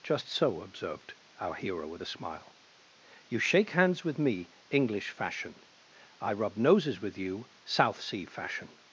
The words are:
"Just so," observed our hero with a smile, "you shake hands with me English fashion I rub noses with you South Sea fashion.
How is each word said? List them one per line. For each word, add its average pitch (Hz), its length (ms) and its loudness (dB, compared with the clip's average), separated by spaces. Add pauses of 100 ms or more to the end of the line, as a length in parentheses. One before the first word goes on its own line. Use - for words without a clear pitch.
"Just - 260 -2
so," 104 320 2
observed 87 520 -8 (260)
our 90 140 -4
hero 85 340 -4
with 82 160 -8
a - 120 -6
smile, - 440 -10 (720)
"you 113 140 -2
shake 208 300 4
hands 180 340 4
with 151 120 -2
me 110 320 0 (220)
English 117 400 2
fashion - 460 -6 (640)
I 104 140 0
rub 101 220 -2
noses 139 440 4
with 98 180 -6
you 95 300 -4 (160)
South - 360 2
Sea 95 240 -6
fashion. - 540 -10 (140)